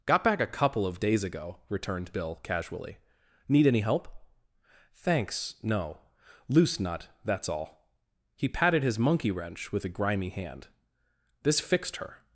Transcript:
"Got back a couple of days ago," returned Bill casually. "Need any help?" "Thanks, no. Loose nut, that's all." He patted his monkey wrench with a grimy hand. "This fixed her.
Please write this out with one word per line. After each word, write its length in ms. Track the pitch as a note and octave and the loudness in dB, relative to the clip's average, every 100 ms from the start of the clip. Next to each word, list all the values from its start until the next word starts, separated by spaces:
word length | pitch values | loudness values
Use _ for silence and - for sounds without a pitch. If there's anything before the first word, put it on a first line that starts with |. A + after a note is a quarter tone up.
"Got 180 | - E3+ | 4 4
back 180 | A#3 G3+ | 4 2
a 60 | A2+ | -2
couple 400 | - C#3+ A#2 F#2+ | 2 0 2 -2
of 120 | F2+ | 0
days 240 | G#2 A2+ | 2 2
ago," 360 | F#2+ E2 E2 F#2 _ | 0 -6 -10 -12 _
returned 420 | G2+ - F2+ F2 | -6 -4 -6 -4
Bill 280 | G2 D#2+ D#2+ | -4 -4 -8
casually. 540 | - F2 E2 F2 - - _ _ _ _ - | -4 -4 -4 -10 -12 -14 _ _ _ _ 2
"Need 200 | D3 C#3+ | 6 6
any 140 | A#2 | 4
help?" 260 | G#2+ D3 - - - _ _ _ _ - _ | 2 -2 -4 -16 -18 _ _ _ _ -20 _
"Thanks, 640 | _ F3+ D#3+ G2 - - - | _ 0 2 0 -6 -8 -6
no. 360 | A2 G#2+ D#2 D#2 _ _ - - - | -2 -2 -2 -10 _ _ -20 -20 4
Loose 300 | D3 E3+ - | 4 6 2
nut, 300 | F2+ E2+ - _ | -4 -4 -10 _
that's 240 | - G2 - | -4 -4 -2
all." 420 | D2+ D#2+ _ _ _ _ _ _ | -6 -6 _ _ _ _ _ _
He 140 | _ C3+ | _ -4
patted 340 | - F3 E3 | 2 2 4
his 140 | C3+ G#2+ | 2 2
monkey 340 | B2 E3 A2 | 2 4 0
wrench 400 | F2+ E2+ E2+ - | -2 -8 -12 -6
with 140 | G#2 | -4
a 40 | F#2 | -4
grimy 400 | F2 G2+ G2+ F#2 | -2 0 0 -2
hand. 380 | G2 E2+ C2+ - _ _ _ _ _ _ _ | -6 -10 -12 -18 _ _ _ _ _ _ _
"This 160 | C#3+ D3+ | 0 0
fixed 380 | - F3+ - - | 0 0 0 -10
her. 200 | - - _ | -12 -14 _